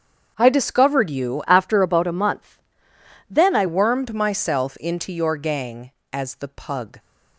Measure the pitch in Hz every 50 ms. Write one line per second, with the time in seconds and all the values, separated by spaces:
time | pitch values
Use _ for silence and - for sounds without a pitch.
0 | _ _ _ _ _ _ _ - 226 262 240 285 - - - - 262 277 285 277
1 | 214 160 143 131 127 123 123 147 - - 180 185 185 - 220 202 190 170 175 170
2 | 175 175 170 180 202 208 143 - _ _ _ _ _ _ _ _ _ _ _ _
3 | _ - - - _ _ 196 294 349 392 339 220 196 180 160 185 202 226 247 262
4 | 269 233 214 214 214 208 202 - - - 151 135 131 135 - - 127 170 170 175
5 | - - 180 165 165 160 160 147 143 156 151 143 127 120 113 117 123 127 _ _
6 | _ _ - 139 135 135 - _ 143 139 _ - - - 143 131 117 104 - -
7 | _ _ _ _ _ _ _